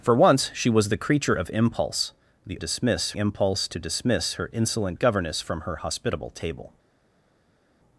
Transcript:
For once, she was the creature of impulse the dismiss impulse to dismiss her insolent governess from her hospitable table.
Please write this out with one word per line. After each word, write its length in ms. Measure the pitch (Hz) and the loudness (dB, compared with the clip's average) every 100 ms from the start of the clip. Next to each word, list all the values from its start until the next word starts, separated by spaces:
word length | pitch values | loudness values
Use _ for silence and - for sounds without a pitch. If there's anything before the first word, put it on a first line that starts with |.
For 140 | - | 6
once, 360 | 120 190 135 - | 8 8 6 0
she 160 | - 127 | -2 4
was 200 | 110 104 | 4 4
the 80 | 113 | -2
creature 380 | - 147 - | 2 0 2
of 140 | 104 87 | 0 0
impulse 600 | 110 117 - 76 - - _ _ _ - | 2 2 2 -2 -2 -6 _ _ _ -12
the 120 | 92 | -8
dismiss 560 | - - 127 87 - | -6 -2 0 0 -2
impulse 540 | - 104 - 98 95 - | -2 -2 0 0 0 -4
to 100 | 90 | -6
dismiss 560 | 82 - 123 98 - | -6 -4 0 0 0
her 160 | - 90 | -6 -6
insolent 460 | 113 113 117 98 82 | -2 -2 0 -4 2
governess 420 | 127 101 85 - | 2 2 -2 -6
from 200 | - 85 | -6 -8
her 160 | 90 78 | -6 -6
hospitable 540 | 82 - 123 76 62 | -6 -4 -4 -6 -8
table. 420 | - 82 69 - _ _ _ _ _ _ _ _ _ _ _ _ | -8 -8 -8 -14 _ _ _ _ _ _ _ _ _ _ _ _